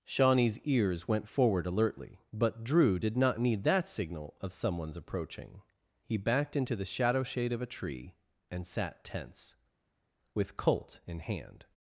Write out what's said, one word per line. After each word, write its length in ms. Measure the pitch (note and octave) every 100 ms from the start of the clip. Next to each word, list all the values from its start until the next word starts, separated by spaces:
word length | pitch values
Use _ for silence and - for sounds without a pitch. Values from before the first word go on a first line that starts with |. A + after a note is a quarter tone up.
Shawnee's 560 | - - C3 C3 A#2+ G#2+
ears 480 | - C3 G2+ F2 -
went 200 | G#2+
forward 420 | A2 - B2 F#2 E2+
alertly, 520 | F#2 A2 - B1+ - _
but 320 | G#2+ A2+ A#2
Drew 360 | A2+ D#3+ C3 F2+
did 180 | G#2+ A#2
not 240 | C3 A#2
need 240 | B2 G#2+
that 240 | B2 F#3+ -
signal 480 | - E2+ E2+ D2+ _
of 140 | F#2+
someone's 420 | - A2 E2+ D#2 D#2+
approaching. 680 | - F#2 D#2+ - A1 F#2+ _ _ _ _
He 140 | _ G#2+
backed 380 | G2+ B2+ D3 D3
into 200 | B2+ G#2+
the 100 | F#2+
shadow 380 | - A#2+ C3
shade 280 | C3 B2+ A#2+
of 100 | A#2
a 40 | B2
tree 500 | - E2+ C2 C2+ _ _ _ _
and 160 | F2+ F2
sat 380 | - F2+ -
tense, 520 | - F#2 C2 - - - _ _ _ _ _ _ _
with 220 | G#2+ G2 -
Colt 440 | - A2 - - -
in 120 | E2
hand. 480 | - F2+ G1+ G1+ - _